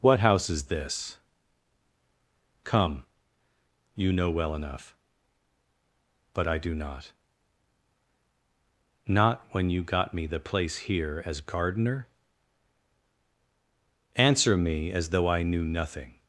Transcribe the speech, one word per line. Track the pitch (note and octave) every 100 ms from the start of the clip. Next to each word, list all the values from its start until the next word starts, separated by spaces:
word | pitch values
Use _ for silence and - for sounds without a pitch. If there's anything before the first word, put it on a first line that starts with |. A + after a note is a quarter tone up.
"What | C3 A#2+
house | A2 G2 -
is | D#2+
this?" | C#2+ D#2+ D2 - - - _ _ _ _ _ _ _ _ _ _ _ _ _ _
"Come, | - A2+ F2+ C#2 - _ _ _ _ _ _ _ _
you | - F#2+
know | F2+ F2
well | E2 D#2 D#2
enough." | D2 C#2 - _ _ _ _ _ _ _ _ _ _ _ _ _ _
"But | - E2
I | D#2+
do | F2
not." | D#2 D2 C2+ - _ _ _ _ _ _ _ _ _ _ _ _ _ _ _ _ _ _ _ -
"Not | G2 A2 A#2+ -
when | G2 F2+
you | F2+
got | E2+ F#2 F#2
me | F2 D#2+
the | E2
place | - G2 E2+ -
here | - F#2 D#2 D#2 F2
as | D2
gardener?" | - F2 F2 F#2+ A2+ C3+ B2 _ _ _ _ _ _ _ _ _ _ _ _ _ _ _ _ _ _ _ _ -
"Answer | C3+ C3+ - F#2+
me | E2+ D#2 E2
as | F#2 D#2+
though | F2+ F2
I | F2
knew | F2 E2+ D#2+
nothing." | E2 D#2+ D#2 B1 -